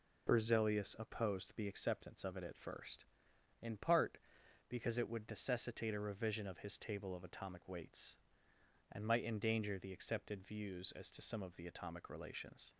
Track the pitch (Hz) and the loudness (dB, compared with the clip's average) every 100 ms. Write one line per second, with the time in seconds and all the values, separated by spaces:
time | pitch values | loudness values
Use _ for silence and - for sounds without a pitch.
0 | _ _ - 117 110 113 107 104 101 - | _ _ 4 4 6 6 6 4 2 -2
1 | 113 - 110 95 - - 101 - - 110 | -6 0 2 2 -2 -4 -2 2 2 0
2 | - 73 95 92 87 - - - - - | -4 -4 -4 -2 -6 -6 -8 -6 -8 -10
3 | - _ - - _ _ 117 110 - 170 | -12 _ -20 -20 _ _ -6 -4 4 6
4 | 120 - - - - - _ 120 123 117 | 6 -2 -20 -20 -20 -20 _ 0 2 2
5 | 110 113 110 - - 123 - - 113 104 | 0 -2 -2 -2 2 2 0 0 0 0
6 | 104 101 110 107 98 90 101 - - 101 | 0 2 2 2 -2 -4 -4 -2 -2 -2
7 | 98 90 92 - 95 92 - 90 80 - | -2 -4 -6 -6 -6 -6 -6 -6 -6 -6
8 | - - _ _ _ _ - _ _ 104 | -6 -8 _ _ _ _ -20 _ _ -4
9 | 107 117 95 107 110 113 104 98 95 92 | 4 4 4 2 4 4 2 -2 -4 -4
10 | - 110 - 101 95 107 104 90 95 - | 0 0 -2 -6 -4 -4 -2 -2 -4 -4
11 | 95 - - 110 95 - 85 - 85 85 | -8 -4 -2 0 -2 -6 -8 -6 -6 -6
12 | - 82 80 - - - - | -6 -6 -6 -6 -8 -10 -12